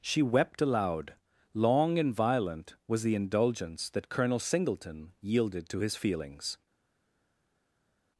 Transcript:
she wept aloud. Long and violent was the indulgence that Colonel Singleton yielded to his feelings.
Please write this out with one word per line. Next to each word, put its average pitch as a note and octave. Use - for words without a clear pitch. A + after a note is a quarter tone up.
she -
wept B2+
aloud. G2
Long C#3+
and C#3+
violent G#2
was A2+
the A2+
indulgence G2+
that -
Colonel B2
Singleton F#2
yielded G2+
to G2
his G#2
feelings. D2+